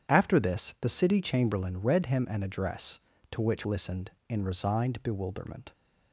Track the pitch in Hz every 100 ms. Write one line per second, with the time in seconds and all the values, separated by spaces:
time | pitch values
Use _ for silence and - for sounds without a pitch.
0 | - 143 - 143 98 90 - - 120 -
1 | 180 104 - 127 117 101 92 90 110 175
2 | 123 131 123 104 95 - 92 87 - -
3 | _ _ _ - 113 110 107 101 - 92
4 | 92 _ _ 110 95 90 101 110 123 123
5 | - 98 92 101 - - - _ _ _
6 | _